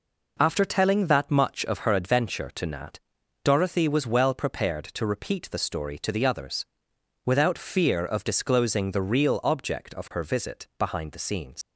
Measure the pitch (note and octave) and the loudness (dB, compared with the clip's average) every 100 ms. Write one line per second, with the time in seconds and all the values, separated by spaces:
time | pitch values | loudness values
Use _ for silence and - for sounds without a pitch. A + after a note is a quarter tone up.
0 | _ _ _ - D#3 - G3 - F#3+ G3+ | _ _ _ 2 2 4 0 4 4 2
1 | E3+ C#3+ - C#3 C3+ - - G#2 - G2 | 4 2 4 2 2 -2 -4 0 2 2
2 | F2+ B2 A2+ - C2+ - E2+ C#2+ D2 - | 4 2 2 -4 -8 -6 -6 -6 -10 -16
3 | _ _ _ _ - C#3+ F3 - D#3+ D3 | _ _ _ _ 2 4 2 2 2 0
4 | B2 A#2+ C3+ B2+ C3+ - G2 D#2 - - | 2 2 2 0 -4 0 -2 -2 -8 -4
5 | G#2+ G2+ - G2+ - F#2+ - D#2+ D2 D2 | -2 -2 -4 -6 -4 -6 -4 -4 -4 -4
6 | - G#2 C3 A2 C2+ - - _ _ _ | -4 0 0 -2 -6 -10 -10 _ _ _
7 | _ _ - B2+ D#3+ - - F#3+ D#3 F2 | _ _ 0 2 2 0 -4 2 2 2
8 | F2 G#2 - - - B2 A#2+ G#2 G2 F#2+ | 0 -2 -2 -4 0 2 2 0 0 -2
9 | F#2+ B2 C#3+ A2+ C3 D3+ - C#2 - - | 0 2 2 2 0 -2 -2 -6 -6 -12
10 | - F2 D#2 E2+ - - - _ G2 F2 | -6 -6 -2 -4 -4 -12 -16 _ -4 -2
11 | D#2 - - G2 C2 - - | -6 -8 -6 -6 -6 -14 -18